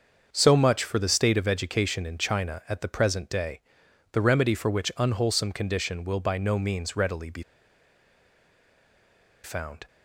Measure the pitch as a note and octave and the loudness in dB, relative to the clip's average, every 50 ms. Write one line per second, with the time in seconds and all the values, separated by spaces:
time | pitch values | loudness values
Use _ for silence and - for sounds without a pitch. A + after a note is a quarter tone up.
0 | _ _ _ _ _ _ - - - D3 C#3+ C#3+ C3+ B2+ A#2 - - - - A2 | _ _ _ _ _ _ -2 4 6 6 8 8 6 4 4 2 -2 -2 -2 -2
1 | G2 F#2 - - - A#2 A2 G#2 F#2 G2+ G2 F#2 F#2+ F2+ - A2 G#2 F#2+ - G2 | 0 2 2 4 4 4 4 2 2 0 0 -2 -4 -2 0 0 0 0 -2 -6
2 | F2 E2 E2+ E2 - - G#2+ G2+ F#2+ E2 D#2 F2 - - G#2+ - - - - - | -6 -6 -6 -6 -2 -2 -2 -2 -2 -4 -8 -12 -8 -8 -8 -6 -6 -10 0 0
3 | A2+ G#2 F#2+ F#2+ E2+ - - G2 E2+ D#2+ D2 - _ _ _ _ _ _ _ _ | 2 2 2 -2 -6 -4 -4 -4 -4 -4 -8 -12 _ _ _ _ _ _ _ _
4 | _ _ - A2+ G#2 A#2+ C3 C#3 C3+ A#2+ A2 - - A2 G2+ G2+ - - - - | _ _ -2 2 4 4 4 4 4 2 2 0 0 0 0 0 -2 -4 -2 0
5 | B2 B2 A2 F#2+ A#2+ A#2 - - A2 G#2 F#2+ - G#2 F#2+ G2 F#2+ - - F#2+ E2+ | 0 0 2 0 0 0 0 0 -2 -4 -4 -4 -2 -2 -2 -2 -2 -4 -6 -6
6 | E2+ F#2 F#2+ G2 F#2+ G2+ F#2+ F#2+ G2 G#2 G#2 G2+ G2 G2+ G2 F2+ E2+ D#2+ - G#2+ | -4 -4 -4 -2 0 -2 -2 0 0 0 0 0 0 -2 -2 -2 -4 -6 -2 0
7 | G2 F2+ F2+ E2 E2 E2 E2+ F2 E2+ _ _ _ _ _ _ _ _ _ _ _ | 0 0 -2 -6 -8 -10 -12 -12 -14 _ _ _ _ _ _ _ _ _ _ _
8 | _ _ _ _ _ _ _ _ _ _ _ _ _ _ _ _ _ _ _ _ | _ _ _ _ _ _ _ _ _ _ _ _ _ _ _ _ _ _ _ _
9 | _ _ _ _ _ _ _ _ - - - F2+ D#2+ D2+ D2 - - _ _ _ | _ _ _ _ _ _ _ _ -16 -8 -8 -6 -6 -8 -12 -16 -18 _ _ _